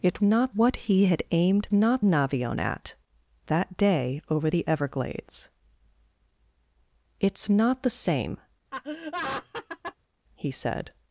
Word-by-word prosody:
It 180 +3 +1
not 225 +4 +3
what 235 +4 +3
he 200 -3 +3
had 175 -4 +2
aimed 185 +5 +3
not 220 +2 +4
Navion 140 -8 +1
at, - - -4 0.5
that 180 +3 -1
day 150 -9 +2
over 155 0 +1
the 170 +2 0
Everglades. 145 -4 -4 1.7
"It's 195 +2 -1
not 230 +5 +3
the 255 - +2
same," - - -1 2.0
he - - -5
said. - - -5
190 Hz, 110 wpm, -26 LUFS, 155-210 Hz, 2.0 s, not